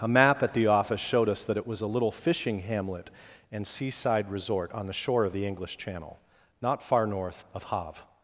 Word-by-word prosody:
A 115 - -1
map 135 +4 +7
at - - +1
the 115 -1 +4
office 105 -1 +4
showed 115 -3 +3
us 100 - -2
that 110 -1 -1
it 105 - -4
was 110 -2 -5
a 110 - -1
little 115 0 +1
fishing 165 - 0
hamlet 95 -3 -5 0.4
and 105 -2 -6
seaside 115 -6 -1
resort 95 -2 -2
on 105 -3 -7
the 95 - -7
shore 115 +3 +2
of 95 -1 -3
the 100 +1 -2
English 95 -2 -6
Channel, - - -10 0.4
not - - 0
far 115 -3 +3
north 95 -4 -5
of - - -10
Havre. - - -5
105 Hz, 210 wpm, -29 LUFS, 100-115 Hz, 0.4 s, map